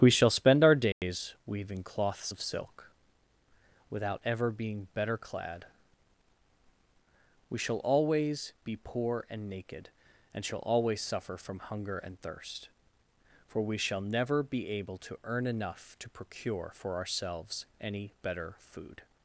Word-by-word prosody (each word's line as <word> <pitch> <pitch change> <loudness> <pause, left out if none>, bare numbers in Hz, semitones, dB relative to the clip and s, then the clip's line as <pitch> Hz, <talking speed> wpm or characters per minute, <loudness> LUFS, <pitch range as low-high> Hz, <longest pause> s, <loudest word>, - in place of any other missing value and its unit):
We 125 - +14
shall 120 -1 +9
spend 135 +7 +9
our 155 0 +13
days 95 - 0
weaving 100 -2 -6
cloths 100 +1 -2
of 100 - -11
silk, - - -5 1.0
without 105 -2 -3
ever 120 0 +2
being 105 -3 -5
better 115 +1 +1
clad. - - -8 1.8
We - - -4
shall - - 0
always 150 +2 +3
be 110 -2 -6
poor 120 0 -2
and 105 -2 -8
naked, 95 -1 -11 0.4
and - - -6
shall - - -3
always 115 -2 +2
suffer 90 - -3
from 95 +1 -10
hunger 100 -1 -6
and 90 +1 -10
thirst, - - -10 0.8
for 110 - -1
we 110 0 -1
shall 100 -1 +1
never 120 +9 +2
be 130 -5 -4
able 100 -3 -5
to - - -11
earn 120 +2 -1
enough 115 -4 -4
to - - -11
procure - - -6
for 95 -2 -5
ourselves 90 -2 -3 0.2
any 100 -1 -6
better 90 -3 -5
food. - - -14
105 Hz, 140 wpm, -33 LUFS, 100-120 Hz, 1.8 s, We